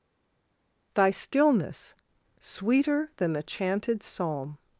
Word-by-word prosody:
Thy 195 -1 +6
stillness, 260 - +1 0.4
sweeter 290 +8 +1
than 170 -3 0
the 150 -1 -3
chanted 200 +6 -2
psalm 150 -4 -5
195 Hz, 90 wpm, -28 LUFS, 165-270 Hz, 0.4 s, Thy